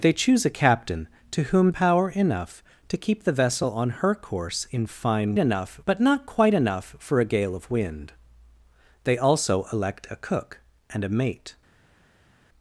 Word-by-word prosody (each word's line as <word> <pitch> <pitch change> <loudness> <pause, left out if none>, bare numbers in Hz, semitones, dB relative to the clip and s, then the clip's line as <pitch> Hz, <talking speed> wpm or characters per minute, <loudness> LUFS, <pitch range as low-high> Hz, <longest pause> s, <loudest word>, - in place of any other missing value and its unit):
They 165 0 +6
choose 255 +3 +3
a - - +4
captain, 115 - +1 0.2
to 165 - 0
whom 185 +3 +4
power 180 +1 +3
enough 155 - -2 0.3
to - - -2
keep 215 0 -3
the 180 - +2
vessel 130 -1 +1
on 120 +2 -2
her 190 - 0
course 85 - -6
in 115 -4 -3
fine 105 -2 -1
enough, 95 0 0
but 195 +2 +1
not 280 +2 +3
quite 215 -2 +4
enough 100 - 0
for 145 -3 0
a - - +4
gale 100 -4 -1
of 80 +2 -13
wind; 80 -10 -4 0.9
they 125 -1 +2
also 135 -8 +2
elect 100 -3 -4
a - - -10
cook - - -6 0.3
and 105 -2 -4
a 100 - -4
mate. 120 +3 -3
120 Hz, 165 wpm, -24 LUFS, -, 0.9 s, They